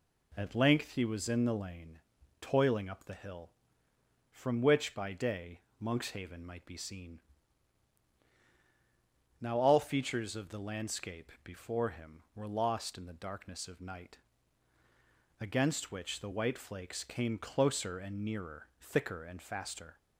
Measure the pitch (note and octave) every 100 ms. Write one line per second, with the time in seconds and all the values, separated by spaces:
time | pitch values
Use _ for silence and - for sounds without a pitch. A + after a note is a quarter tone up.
0 | _ _ _ - G2+ A2+ C#3 D3+ - -
1 | A2+ G#2+ A#2 A#2 A#2+ A2 F#2+ E2+ E2 D#2+
2 | _ _ - _ - C3+ C3+ G#2+ F#2+ F#2+
3 | - F#2 G2+ F2+ E2 _ _ _ _ _
4 | _ _ _ - C3 A#2+ C3 D3 - -
5 | G2 F#2 B2 F#2+ E2+ E2+ _ _ A2 A#2+
6 | - G2+ F2+ E2+ F2 F2 - F2 - F#2+
7 | F2 E2+ _ _ _ _ _ _ _ _
8 | _ _ _ _ _ _ _ _ _ _
9 | _ _ _ _ A#2+ A#2 B2+ D3 - C#3
10 | B2+ A#2+ G#2+ A2 F#2+ G#2+ G2+ A2 A2 -
11 | - E2 - - - F2 - A2+ A#2 E2+
12 | D#2 D#2+ _ G#2 G#2 G#2 A#2 A2 - -
13 | F2 D#2+ G2 G2 - F2+ - F2 F#2 F2+
14 | F2 - _ _ _ _ _ _ _ _
15 | _ _ _ _ G#2+ B2+ C#3+ D3+ - F#2+
16 | E2+ - G2+ G2 A#2 B2+ - G2 F2+ -
17 | - - A#2+ A2 - - C#3 - F#2+ F2+
18 | G2 G2+ G#2 A2 E2+ D2 - _ - D3
19 | - F2 E2+ F2+ - G2+ F#2+ - D#2+ -
20 | _